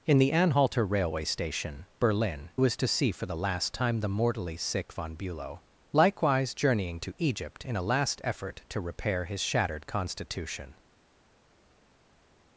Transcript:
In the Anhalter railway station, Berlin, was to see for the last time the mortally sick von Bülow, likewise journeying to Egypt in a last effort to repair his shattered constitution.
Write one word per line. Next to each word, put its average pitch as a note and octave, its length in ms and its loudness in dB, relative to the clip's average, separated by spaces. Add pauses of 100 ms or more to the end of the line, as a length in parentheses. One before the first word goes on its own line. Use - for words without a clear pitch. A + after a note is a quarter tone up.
In D3 140 6
the C3+ 140 6
Anhalter C#3+ 520 4
railway F2 420 2
station, D2+ 600 -4 (140)
Berlin, G2+ 560 2
was B2+ 220 2
to C3 100 0
see A#2+ 240 2
for - 140 -4
the F2+ 120 -4
last F2+ 360 -2
time A#2+ 280 0
the G#2 100 0
mortally G#2 460 0
sick - 360 -4
von E2 240 -6
Bülow, D#2+ 440 -8 (300)
likewise C#3+ 640 2
journeying G2 480 0
to - 160 -8
Egypt A#2+ 480 -4
in B2 120 -2
a F#2 60 0
last B2+ 400 0
effort - 460 -6
to - 120 -4
repair F2+ 440 -2
his F#2+ 160 -6
shattered F2 460 -2
constitution. F2 880 -6 (1800)